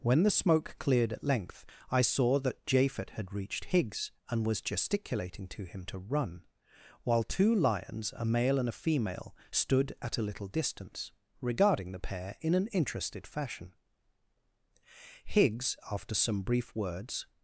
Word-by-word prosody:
When 125 +8 +5
the 210 - +6
smoke 160 -5 +3
cleared 125 -4 +3
at - - -9
length, 125 -10 -1 0.3
I 130 0 +5
saw 130 +2 +4
that 130 -2 -3
Japhet 130 +1 +2
had 100 -3 -8
reached 100 -1 -4
Higgs, 425 - +1 0.2
and 115 -2 0
was 110 -4 0
gesticulating 105 - -2
to 100 - -8
him 90 0 -10
to 95 - -7
run, 95 - -3 0.6
while 115 -1 +3
two 195 - +3
lions, 110 - 0
a 115 - -5
male 120 +4 +3
and 125 -2 0
a 115 - -5
female, 120 - -2
stood 135 +1 +3
at 125 - -3
a 115 - -1
little 105 -1 -5
distance, 155 +9 -4 0.3
regarding 125 - +3
the 95 - -9
pair 95 +2 -7
in 160 +1 +1
an 185 +3 +2
interested 185 - -2
fashion. 110 - -7 1.5
Higgs, 120 +4 +3
after 100 +1 -5
some 105 -1 +3
brief 120 +4 -1
words 100 0 -4
120 Hz, 155 wpm, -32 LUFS, 100-140 Hz, 1.5 s, the